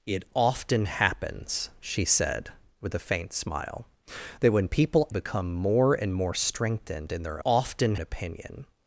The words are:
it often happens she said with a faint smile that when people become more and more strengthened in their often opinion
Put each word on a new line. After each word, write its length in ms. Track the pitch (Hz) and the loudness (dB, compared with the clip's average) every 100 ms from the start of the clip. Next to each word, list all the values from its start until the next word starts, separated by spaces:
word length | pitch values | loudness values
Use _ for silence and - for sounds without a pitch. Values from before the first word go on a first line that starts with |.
it 200 | - 95 - | -4 -6 -4
often 500 | 131 120 131 - 120 | 2 2 2 0 0
happens 840 | 104 - 98 - - - - - - - | 0 2 2 2 -8 -8 -6 -6 -6 -12
she 260 | - - | -6 -2
said 440 | 87 - 73 53 - - _ _ | 4 4 4 -2 -8 -18 _ _
with 140 | 101 | -6
a 40 | 85 | -6
faint 340 | - 90 85 | -4 -4 -4
smile 520 | - - 76 - - - _ - - - - | -6 -4 -6 -6 -10 -14 _ -16 -14 -14 2
that 140 | 123 | 4
when 160 | 104 95 | 4 2
people 400 | - 151 165 151 | 2 4 4 2
become 440 | 98 - 104 90 | -4 -2 -4 -2
more 420 | 87 95 113 131 | 0 2 4 4
and 180 | 143 101 | 4 0
more 220 | 92 92 | 0 -2
strengthened 760 | - - - 113 113 - 78 76 | 0 -4 -2 -2 -2 -4 -8 -6
in 100 | 87 | -6
their 180 | 82 78 | -6 -4
often 500 | - 120 131 - 117 104 | 2 2 2 0 0 0
opinion 640 | 80 - 90 82 - - 135 _ | -4 -6 -6 -8 -12 -14 -16 _